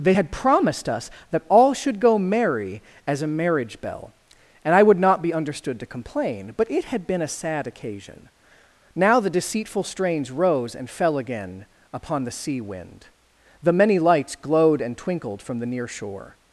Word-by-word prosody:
They 185 Hz, +5 st, +5 dB
had 200 Hz, 0 st, +1 dB
promised 285 Hz, +6 st, +2 dB
us -, -, -5 dB, 0.2 s
that 160 Hz, -2 st, -1 dB
all 245 Hz, +8 st, +8 dB
should 270 Hz, -4 st, -3 dB
go 225 Hz, -1 st, +5 dB
merry 185 Hz, -, -1 dB, 0.2 s
as 140 Hz, +1 st, -2 dB
a 155 Hz, -, -3 dB
marriage 155 Hz, -6 st, -2 dB
bell, -, -, -11 dB, 0.5 s
and 160 Hz, -, +1 dB
I 195 Hz, +3 st, +9 dB
would 210 Hz, -3 st, +7 dB
not 190 Hz, -1 st, +4 dB
be 170 Hz, 0 st, -2 dB
understood 150 Hz, -6 st, -5 dB
to -, -, -11 dB
complain, 120 Hz, -, -7 dB
but 225 Hz, -, -1 dB
it 350 Hz, +3 st, -1 dB
had 235 Hz, -9 st, -6 dB
been 185 Hz, -1 st, -2 dB
a 155 Hz, -, -2 dB
sad 150 Hz, -2 st, -5 dB
occasion. 105 Hz, -4 st, -13 dB, 0.7 s
Now 205 Hz, +8 st, +5 dB
the 195 Hz, -6 st, -1 dB
deceitful 200 Hz, +3 st, -3 dB
strains 165 Hz, -9 st, -3 dB
rose 135 Hz, -6 st, 0 dB
and 125 Hz, 0 st, -12 dB
fell 160 Hz, +1 st, 0 dB
again 100 Hz, -7 st, -9 dB, 0.3 s
upon 140 Hz, +2 st, -5 dB
the 120 Hz, -, -7 dB
sea 135 Hz, -2 st, -6 dB
wind. 95 Hz, -6 st, -14 dB, 0.5 s
The 170 Hz, -, +3 dB
many 200 Hz, +1 st, +5 dB
lights 165 Hz, -4 st, +2 dB
glowed 160 Hz, 0 st, +3 dB
and 120 Hz, 0 st, -6 dB
twinkled 155 Hz, -, -7 dB
from 125 Hz, -3 st, -7 dB
the 120 Hz, -, -6 dB
near 120 Hz, -1 st, -6 dB
shore. 100 Hz, -4 st, -12 dB
160 Hz, 180 wpm, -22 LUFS, 125-190 Hz, 0.7 s, I